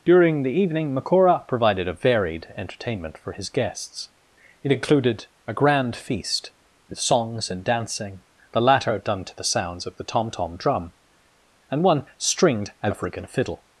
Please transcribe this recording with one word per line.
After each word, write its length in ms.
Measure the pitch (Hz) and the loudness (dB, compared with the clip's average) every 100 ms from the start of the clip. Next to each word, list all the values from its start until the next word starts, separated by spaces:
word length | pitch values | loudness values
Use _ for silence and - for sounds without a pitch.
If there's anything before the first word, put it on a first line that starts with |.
During 380 | - 180 170 151 | 6 6 6 2
the 100 | 131 | 0
evening, 420 | 143 196 160 156 | 0 0 0 -2
Macora 540 | 131 - 185 185 156 - | -4 2 4 6 4 0
provided 400 | 123 113 95 90 | 2 2 2 -2
a 60 | |
varied 540 | 87 131 117 90 82 - - | 0 2 2 0 -4 -10 -12
entertainment 600 | 92 - - 107 80 - | -12 -10 -8 -8 -8 -10
for 160 | - | -12
his 160 | - 95 | -10 -6
guests. 600 | 143 107 - - - - _ _ _ _ _ | -2 -4 -6 -14 -14 -16 _ _ _ _ _
It 80 | 139 | -2
included 560 | 139 - 147 123 110 - _ - | -2 4 4 4 -2 -10 _ -10
a 60 | |
grand 420 | 113 143 143 123 | 2 2 2 -2
feast, 560 | 110 - 117 - - - _ _ _ _ | -6 -6 -6 -4 -6 -6 _ _ _ _
with 100 | - | -8
songs 520 | - 127 117 113 - | 0 2 0 -6 -6
and 120 | 92 | -4
dancing, 580 | 92 120 113 - 104 95 _ _ _ | -2 -2 -2 -8 -10 -12 _ _ _
the 100 | 113 | 2
latter 360 | 120 135 - 104 | 4 4 2 -2
done 280 | 110 98 | -2 -4
to 100 | 90 | -6
the 80 | - | -8
sounds 420 | - 117 90 90 | -4 -4 -4 -8
of 120 | - - | -12 -12
the 60 | |
tom 280 | - 120 113 | -4 -4 -4
tom 260 | - 85 85 | -6 -6 -2
drum, 360 | - 175 82 _ _ _ _ _ _ _ _ | -2 -2 -6 _ _ _ _ _ _ _ _
and 140 | 139 | 0
one 220 | 185 151 - _ | 2 2 -2 _
stringed 540 | - - 185 110 104 _ | -4 2 2 2 -6 _
African 460 | 107 - 92 95 87 | -6 -4 -8 -8 -6
fiddle. 360 | - 107 82 _ _ | -4 -4 -6 _ _